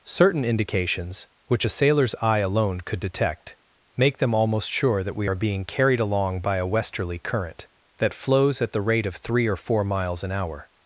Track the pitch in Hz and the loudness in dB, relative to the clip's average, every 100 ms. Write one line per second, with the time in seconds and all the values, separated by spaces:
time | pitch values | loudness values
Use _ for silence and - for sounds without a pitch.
0 | - - 190 170 117 110 104 98 90 - | -6 4 4 4 0 0 0 -2 -2 -4
1 | 87 92 - _ _ 120 110 - 139 147 | -4 -6 -8 _ _ 0 2 2 4 4
2 | 123 - 113 107 95 101 104 90 - 95 | 2 2 2 2 2 2 0 -2 -4 -4
3 | 95 - 101 78 - - _ _ _ - | -4 -2 -2 -2 -16 -20 _ _ _ 2
4 | 139 - 123 110 110 107 - - 135 101 | 2 2 0 2 2 0 -2 0 0 2
5 | 95 104 101 95 107 98 92 - 135 120 | -2 -2 -2 0 -2 -2 -4 0 2 2
6 | 104 101 95 92 98 95 92 110 104 - | 0 0 0 -2 -2 -2 0 -2 -2 -6
7 | 90 87 - 110 87 - - _ _ _ | -6 -6 -6 -6 -6 -10 -20 _ _ _
8 | 107 - - 131 139 135 113 110 101 113 | -2 -2 0 2 2 0 -2 -2 0 0
9 | 104 - - 120 113 95 - 110 101 98 | -2 -6 -2 0 2 -2 0 0 2 -2
10 | 90 90 92 98 87 73 - _ | -2 -2 -4 -4 -4 -8 -14 _